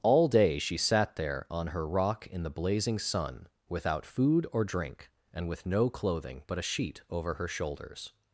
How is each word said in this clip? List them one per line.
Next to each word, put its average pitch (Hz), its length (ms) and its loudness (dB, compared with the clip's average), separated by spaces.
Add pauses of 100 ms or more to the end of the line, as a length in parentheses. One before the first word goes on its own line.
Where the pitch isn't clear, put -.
All 147 240 6
day 104 300 6
she - 200 -4
sat - 380 2
there 71 360 -4
on 82 160 -2
her 82 200 -4
rock 95 400 0
in 90 160 -6
the 80 60 -4
blazing 101 480 0
sun 85 500 -4 (220)
without 82 360 -2
food 156 460 2
or 113 120 0
drink, 85 480 -6 (200)
and 85 160 -4
with 85 180 -6
no 104 240 2
clothing 80 580 -2
but 87 100 -2
a 87 60 -4
sheet - 480 -4
over 85 240 -2
her 87 140 -4
shoulders. - 680 -6 (200)